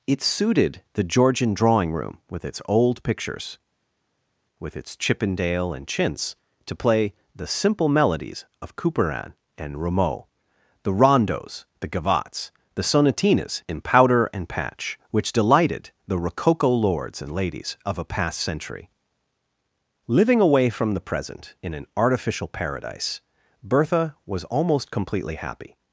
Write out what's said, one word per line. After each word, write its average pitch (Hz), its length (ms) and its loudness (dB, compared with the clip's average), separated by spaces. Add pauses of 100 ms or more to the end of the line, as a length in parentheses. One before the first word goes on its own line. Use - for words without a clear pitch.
It 135 160 0
suited 151 580 2 (120)
the 104 100 -2
Georgian 123 500 2
drawing 107 400 2
room 60 240 -6 (100)
with 87 160 -10
its - 220 -10
old 120 380 2
pictures, - 560 -6 (1000)
with 80 200 -8
its - 180 -14
Chippendale 90 800 -2
and 69 120 -12
chintz, - 500 -4 (280)
to - 100 -10
play 110 380 2 (240)
the 92 100 -10
simple 196 440 0
melodies 110 560 0 (160)
of - 140 -16
Couperin 85 580 -2 (240)
and 73 240 -8
Rameau; 87 460 0 (560)
the 101 80 0
rondos, 107 760 2 (140)
the 85 80 -6
gavottes, 85 600 -2 (260)
the 95 60 -4
sonatinas 147 840 2
in 78 140 -6
powder 123 500 4
and 92 160 -6
patch, - 500 -8 (120)
which - 240 0
delighted 131 580 2 (160)
the 95 100 -2
rococo 127 520 0
lords 98 520 0
and 71 140 -8
ladies 87 500 -6
of 85 140 -4
a 82 60 -6
past - 340 -4
century. 65 500 -8 (1160)
Living 220 340 4
away 139 280 6
from 110 260 -2
the 87 60 -2
present, - 600 -8
in 85 140 -6
an 71 120 -12 (100)
artificial 117 500 0
paradise, 65 720 -8 (460)
Bertha 156 500 0 (100)
was 90 200 -4
almost 147 460 -2
completely 95 440 -4
happy. - 400 -12 (180)